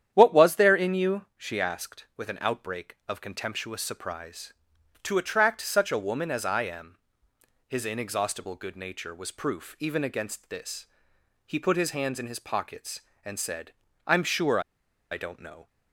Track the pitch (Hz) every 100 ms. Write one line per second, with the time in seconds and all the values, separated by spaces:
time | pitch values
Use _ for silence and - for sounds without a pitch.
0 | _ - 233 160 170 - 202 190 185 185
1 | 185 196 - _ - 104 90 85 - -
2 | - - 107 101 107 117 - 90 - -
3 | - 101 - 95 110 107 113 110 - 113
4 | 92 85 82 - - _ _ _ _ _
5 | - 196 180 220 214 226 - 202 196 120
6 | 98 123 165 120 101 107 107 85 82 90
7 | _ _ _ _ _ _ _ 127 110 113
8 | 110 107 104 - 95 90 95 92 92 92
9 | 85 85 92 - 151 90 - - 156 156
10 | 135 110 107 - _ 92 - - - _
11 | _ _ _ _ _ 151 185 180 170 147
12 | 135 131 120 120 - 107 90 - - -
13 | _ _ 104 98 - 82 82 _ _ _
14 | - 175 170 - 156 107 - _ _ _
15 | _ 87 87 87 82 82 - _ _